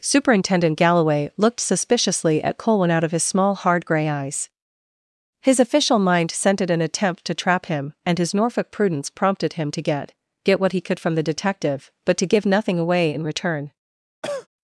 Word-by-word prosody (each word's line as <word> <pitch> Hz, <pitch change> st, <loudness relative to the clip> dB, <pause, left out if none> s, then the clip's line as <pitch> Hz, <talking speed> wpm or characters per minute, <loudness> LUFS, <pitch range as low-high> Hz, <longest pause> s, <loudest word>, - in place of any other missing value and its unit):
Superintendent 190 Hz, -, +3 dB
Galloway 160 Hz, -4 st, +3 dB
looked 220 Hz, +4 st, +2 dB
suspiciously 190 Hz, -6 st, +1 dB
at -, -, -2 dB
Colwyn 210 Hz, -7 st, +2 dB
out 165 Hz, -1 st, +2 dB
of 165 Hz, -, -1 dB
his 165 Hz, -2 st, 0 dB
small 195 Hz, +1 st, +2 dB
hard 175 Hz, -3 st, 0 dB
grey 155 Hz, -2 st, 0 dB
eyes. 145 Hz, -1 st, -4 dB, 0.9 s
His 265 Hz, -1 st, +4 dB
official 255 Hz, -1 st, +4 dB
mind 175 Hz, -3 st, +2 dB
scented 195 Hz, -2 st, +1 dB
an 170 Hz, -1 st, +1 dB
attempt 170 Hz, +4 st, -2 dB
to 175 Hz, -, -2 dB
trap 180 Hz, +2 st, 0 dB
him, 145 Hz, -3 st, -5 dB
and 175 Hz, -1 st, +1 dB
his 170 Hz, -1 st, -1 dB
Norfolk 210 Hz, -2 st, -1 dB
prudence 165 Hz, -10 st, -2 dB
prompted 190 Hz, -5 st, -1 dB
him 155 Hz, -3 st, -4 dB
to 165 Hz, -, -6 dB
get 150 Hz, -3 st, -4 dB, 0.3 s
get 195 Hz, -2 st, +4 dB
what 190 Hz, 0 st, +1 dB
he 185 Hz, -, -1 dB
could 185 Hz, 0 st, -5 dB
from 170 Hz, -2 st, -2 dB
the 160 Hz, -, +1 dB
detective 160 Hz, -3 st, -3 dB
but 180 Hz, -, +3 dB
to 190 Hz, -, 0 dB
give 210 Hz, +4 st, +2 dB
nothing 200 Hz, -2 st, +1 dB
away 170 Hz, -2 st, +1 dB
in 155 Hz, -, -6 dB
return. 155 Hz, -2 st, -4 dB
175 Hz, 180 wpm, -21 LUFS, 160-195 Hz, 0.9 s, His